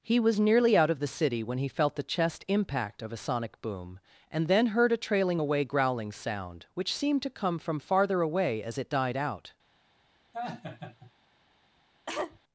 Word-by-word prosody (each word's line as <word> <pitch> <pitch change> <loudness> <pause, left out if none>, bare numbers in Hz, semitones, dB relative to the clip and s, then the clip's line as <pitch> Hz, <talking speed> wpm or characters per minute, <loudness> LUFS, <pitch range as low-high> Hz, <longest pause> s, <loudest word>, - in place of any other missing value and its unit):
He 230 +2 +3
was 225 -2 +3
nearly 225 +1 +6
out 155 0 +6
of 165 - +1
the 145 - -2
city 135 -5 -1
when 125 +3 -4
he 140 - -1
felt 145 +2 0
the 140 -2 -6
chest 165 0 0
impact 140 - -1
of 110 +1 -8
a - - -6
sonic 120 -2 -4
boom, 95 -4 -8 0.3
and 160 0 -1
then 205 +7 +5
heard 235 +2 +4
a 230 - +4
trailing 195 -6 +1
away 145 -1 +1
growling 125 -6 0
sound 95 -6 -8
which 185 +1 -1
seemed 285 -2 0
to 275 - -4
come 185 -8 -2
from 160 -1 -4
farther 190 +3 +2
away 165 - 0
as 115 +4 -8
it 135 - -5
died 130 -2 0
out. 145 +1 -5
155 Hz, 170 wpm, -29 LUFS, 125-195 Hz, 0.3 s, nearly